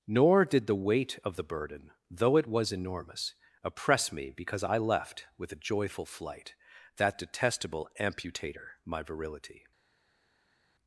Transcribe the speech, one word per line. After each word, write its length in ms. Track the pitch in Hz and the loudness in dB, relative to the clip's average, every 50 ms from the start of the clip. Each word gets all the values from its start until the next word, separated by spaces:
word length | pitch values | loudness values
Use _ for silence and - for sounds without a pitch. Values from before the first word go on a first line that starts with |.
| _ | _
Nor 380 | - 107 120 139 170 185 196 185 | 2 6 6 8 8 8 8 6
did 220 | - - 135 107 | 6 4 2 4
the 80 | 110 104 | 2 0
weight 440 | 98 95 101 110 135 131 - - - - | 2 2 2 2 2 2 -2 -8 -6 -8
of 140 | 104 85 | -6 -6
the 80 | 92 82 | -6 -8
burden, 480 | 76 85 76 76 73 73 71 71 73 - _ _ _ | -6 -6 -6 -6 -8 -10 -14 -16 -20 -20 _ _ _
though 260 | 90 87 113 123 139 | -2 2 4 6 6
it 100 | 160 147 | 4 4
was 240 | 117 107 117 110 98 | 2 0 0 0 0
enormous, 640 | 104 92 92 92 92 90 87 82 - - - - - _ _ _ _ _ - | -2 -4 -4 -6 -6 -8 -10 -10 -12 -10 -10 -10 -12 _ _ _ _ _ -8
oppress 480 | 92 - - - - 139 - - - | -8 -8 -2 2 4 4 4 2 -4
me; 180 | 85 73 69 67 | -6 -8 -8 -8
because 340 | - - 90 - - 98 98 | -10 -10 -8 -6 -4 -2 0
I 140 | 90 104 | 0 0
left, 500 | 113 110 110 104 82 - - - - - _ _ | 0 2 2 0 0 0 -4 -14 -18 -20 _ _
with 140 | - 92 - | -12 -10 -10
a 40 | - | -10
joyful 500 | 76 - - 110 101 104 95 - - 82 | -12 -4 -2 -2 0 -2 -2 -4 -8 -10
flight, 500 | - - - 82 76 71 - - - - _ _ - - - - - _ | -10 -10 -12 -10 -10 -12 -12 -16 -20 -20 _ _ -20 -20 -20 -20 -20 _
that 220 | - 104 101 - | 2 2 2 2
detestable 720 | - 87 - - - - 120 - - - 87 80 80 78 - _ - | -2 -12 -10 -2 0 2 2 2 0 -6 -6 -4 -6 -6 -8 _ -2
amputator 720 | 107 101 87 - - 87 - - - 76 69 - - - - _ _ | -2 -2 -2 -4 -10 -10 -8 -8 -8 -8 -8 -10 -16 -18 -20 _ _
my 160 | 82 82 80 | -6 -6 -6
virility. 640 | 76 - 80 78 80 78 76 71 - - - - _ _ _ _ _ _ _ _ _ _ _ _ _ _ _ _ _ _ _ _ _ _ _ _ _ | -6 -8 -8 -6 -6 -8 -8 -10 -14 -18 -20 -20 _ _ _ _ _ _ _ _ _ _ _ _ _ _ _ _ _ _ _ _ _ _ _ _ _